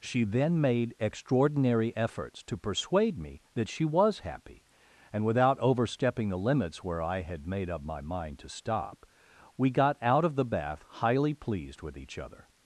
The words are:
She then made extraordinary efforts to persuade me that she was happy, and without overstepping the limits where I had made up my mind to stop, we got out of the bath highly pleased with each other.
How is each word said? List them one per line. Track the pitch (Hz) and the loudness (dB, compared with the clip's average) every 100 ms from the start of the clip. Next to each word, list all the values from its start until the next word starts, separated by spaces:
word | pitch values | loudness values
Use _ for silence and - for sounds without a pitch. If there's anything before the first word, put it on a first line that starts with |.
She | - 123 | 0 0
then | 107 117 151 170 | 2 2 2 4
made | 143 120 117 - | 4 4 0 -2
extraordinary | 107 - - 127 147 147 131 117 113 | -4 -4 2 4 4 4 4 4 2
efforts | 110 113 - 65 - | 0 -2 -4 -10 -12
to | - 123 | -8 -6
persuade | 107 92 - 185 226 139 | -4 -4 0 2 2 -2
me | 76 69 _ | -10 -12 _
that | - 110 | -4 -4
she | - | 0
was | 160 160 214 - | 0 4 2 2
happy, | 95 67 - - _ _ _ - - | -10 -10 -16 -20 _ _ _ -20 -8
and | 107 110 | 0 2
without | 117 127 135 | 4 4 4
overstepping | 123 123 117 - 127 120 107 | 2 4 0 0 -2 0 -2
the | 92 | 0
limits | 104 143 87 - | 2 2 0 -6
where | 92 82 | -6 -4
I | 82 92 | -2 -4
had | 82 85 | -6 -8
made | 76 98 90 | -6 -4 -4
up | 82 | -6
my | 73 76 | -6 -8
mind | 73 90 80 69 | -6 -6 -6 -12
to | - | -14
stop, | - - 110 101 - - _ _ - - - | -12 -4 -2 -4 -12 -20 _ _ -20 -18 -2
we | 131 | 0
got | 127 139 143 | 4 2 2
out | 120 139 | 2 4
of | 165 | 2
the | 139 | 0
bath | 123 101 73 78 - | -2 -2 -2 -8 -12
highly | - 117 131 151 | -2 2 2 0
pleased | 147 - 98 69 - | -2 -4 -4 -4 -10
with | 76 - | -12 -12
each | 69 - | -12 -12
other. | 69 - - _ | -12 -16 -20 _